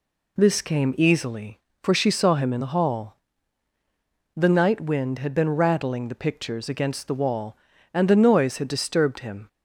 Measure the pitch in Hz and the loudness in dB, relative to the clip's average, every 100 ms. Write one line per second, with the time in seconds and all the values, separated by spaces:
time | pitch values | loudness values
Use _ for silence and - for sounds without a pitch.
0 | _ _ _ - 202 - - 151 135 131 | _ _ _ 2 4 2 -4 0 0 2
1 | 160 165 123 113 104 107 _ _ - 185 | 4 4 0 -10 -12 -16 _ _ -2 2
2 | 214 - 190 156 131 123 131 175 160 113 | 2 2 2 2 0 -2 -4 -2 -2 -2
3 | 107 _ _ _ _ _ _ _ _ _ | -8 _ _ _ _ _ _ _ _ _
4 | _ _ _ - 175 175 180 220 156 147 | _ _ _ 0 2 4 2 0 -2 -2
5 | 131 127 143 139 160 147 170 160 131 123 | -2 -4 -4 -2 -2 0 0 0 -2 -6
6 | 120 127 156 - - 117 113 131 139 135 | -8 -4 -6 -6 -8 -8 -8 -4 -4 -6
7 | - 135 139 113 107 - _ _ _ 175 | -8 -4 -2 -4 -8 -14 _ _ _ -2
8 | 185 202 233 202 135 - 135 139 - 170 | 4 6 6 6 2 -2 -6 -6 -2 0
9 | 147 - 120 101 107 _ | 0 -2 -12 -12 -16 _